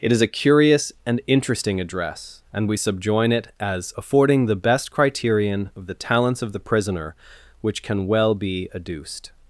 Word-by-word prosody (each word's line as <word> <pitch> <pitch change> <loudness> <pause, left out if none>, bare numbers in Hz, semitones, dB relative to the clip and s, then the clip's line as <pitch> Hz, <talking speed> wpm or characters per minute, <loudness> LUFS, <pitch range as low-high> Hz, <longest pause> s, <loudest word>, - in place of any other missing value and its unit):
It 115 - 0
is 120 -1 +4
a 115 - +5
curious 150 +4 +4
and 120 0 -1
interesting 125 -7 +1
address, 85 -8 -8
and 105 +1 -3
we 105 - 0
subjoin 105 +3 0
it 115 - -2
as 95 -3 -4
affording 140 -2 +3
the 110 -2 +1
best 120 +8 +1
criterion 105 -8 0
of 95 -1 -16
the 95 - -9
talents 125 +1 0
of 110 - -6
the 100 - -7
prisoner 95 -7 -3 0.5
which 105 -1 -3
can 100 -4 -4
well 110 +1 +3
be 95 -2 -5
adduced. 85 -5 -11
105 Hz, 170 wpm, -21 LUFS, 95-120 Hz, 0.5 s, a